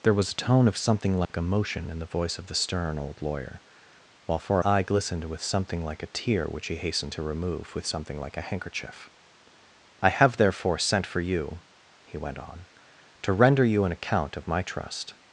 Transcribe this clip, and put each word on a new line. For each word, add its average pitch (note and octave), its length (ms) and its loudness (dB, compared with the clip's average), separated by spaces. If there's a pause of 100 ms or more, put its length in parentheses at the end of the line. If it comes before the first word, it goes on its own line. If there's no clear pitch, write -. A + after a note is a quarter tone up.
There A2 100 6
was G2+ 180 2
a - 40 -10
tone B2+ 320 4
of G2+ 100 2
something G2+ 400 2
like F2+ 200 -2
emotion F2 520 -2
in D#2+ 100 -6
the E2 60 -6
voice E2+ 340 -4
of F2+ 80 -14
the F2+ 80 -10
stern E2+ 420 -2
old C#2+ 240 -8
lawyer, D2 400 -6 (640)
while E2 140 0
for G2 200 2
eye G2+ 240 4
glistened F#2 420 0
with D#2+ 180 -6
something F#2 400 -2
like D#2 200 -6
a - 60 -8
tear G2 380 0
which D2+ 200 -6
he E2 100 -4
hastened D#2 380 -4
to D#2+ 100 -6
remove D#2+ 540 -4
with D#2+ 100 -6
something D2+ 320 -6
like C#2+ 180 -8
a - 120 -8
handkerchief. - 600 -8 (960)
"I F#2+ 60 6
have B2+ 280 6
therefore F#2 420 4
sent G2 280 0
for - 140 -2
you," E2+ 400 -2 (460)
he - 120 -12
went D2 220 -8
on, - 260 -16 (560)
"to - 80 0
render B2+ 340 8
you G#2 200 4
an F2 80 2
account D#2+ 440 0
of - 120 -8
my E2+ 140 0
trust." - 520 -8 (180)